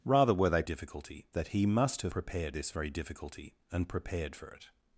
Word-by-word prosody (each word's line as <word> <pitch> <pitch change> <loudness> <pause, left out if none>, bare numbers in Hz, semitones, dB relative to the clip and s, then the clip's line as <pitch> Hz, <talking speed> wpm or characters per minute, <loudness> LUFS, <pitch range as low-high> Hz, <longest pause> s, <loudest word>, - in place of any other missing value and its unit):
Rather 135 -3 +7
were 95 -1 +5
they 85 -2 +4
difficulty - - -9
that - - -2
he 100 0 +2
must 130 +6 +3
have 90 - -3
prepared 85 -4 -4
this 75 -1 -4
very 75 -2 -4
difficulty, 70 - -9 0.2
and 85 0 -2
prepared 90 -6 -5
for - - -13
it. - - -17
90 Hz, 195 wpm, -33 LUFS, 80-100 Hz, 0.2 s, Rather